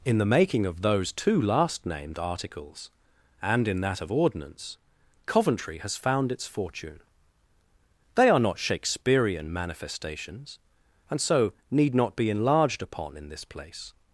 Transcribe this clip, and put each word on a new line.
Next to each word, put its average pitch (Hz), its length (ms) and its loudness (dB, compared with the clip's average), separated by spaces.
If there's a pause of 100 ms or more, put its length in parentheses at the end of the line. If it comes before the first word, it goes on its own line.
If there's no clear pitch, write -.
In 120 140 2
the 107 80 4
making 123 400 4
of 87 160 -4
those 101 300 2
two 214 280 2
last 127 460 0
named 78 320 -6
articles 82 720 -8 (500)
and 110 280 0
in 92 140 0
that 95 200 -2
of 80 100 -8
ordnance, 117 680 -4 (480)
Coventry 123 540 0
has - 180 -8
found 131 340 0
its - 160 -8
fortune. 82 520 -10 (1160)
They 247 140 8
are 156 100 6
not 101 180 2
Shakespearean 98 920 0
manifestations, 87 1040 -8 (520)
and 151 100 -4
so 123 320 2 (180)
need 139 240 2
not 123 220 2
be 113 140 0
enlarged 131 520 2
upon 76 360 -10
in 73 100 -14
this 73 160 -12
place. - 480 -16 (220)